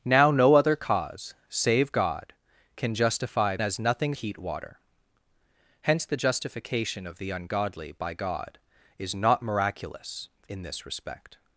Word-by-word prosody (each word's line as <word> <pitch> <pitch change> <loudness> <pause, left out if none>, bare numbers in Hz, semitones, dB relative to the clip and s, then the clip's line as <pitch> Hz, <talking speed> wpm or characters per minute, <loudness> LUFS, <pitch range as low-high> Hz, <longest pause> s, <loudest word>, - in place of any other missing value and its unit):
Now 135 +4 +8
no 135 +1 +8
other 155 +1 +7
cause - - -3
save 130 +4 +3
God - - -1 0.4
can 115 -2 -3
justify 110 -3 +1
as 105 -3 -1
nothing 120 +6 0
heat 110 -7 -6
water. - - -9 1.0
Hence 155 +1 +2
the 145 - -3
justification 115 -5 -2
of 85 +1 -12
the 95 -1 -7
ungodly 95 +2 -4
by - - -7
God - - -6 0.4
is 95 0 -5
not 105 +5 +3
miraculous 100 -3 -4 0.2
in 100 -2 -10
this 85 - -8
respect. - - -10
115 Hz, 135 wpm, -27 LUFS, 100-130 Hz, 1.0 s, Now